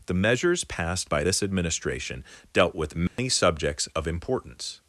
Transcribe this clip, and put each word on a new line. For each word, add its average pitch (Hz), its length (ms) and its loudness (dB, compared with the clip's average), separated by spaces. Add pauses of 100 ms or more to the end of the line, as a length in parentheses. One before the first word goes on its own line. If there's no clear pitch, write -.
The 92 60 -2
measures 127 500 2
passed 87 480 -4
by 76 160 0
this 92 200 2
administration 80 800 -2 (280)
dealt 90 240 4
with 80 220 -2
many 104 320 0
subjects 78 680 2
of 80 120 -2
importance. - 840 -6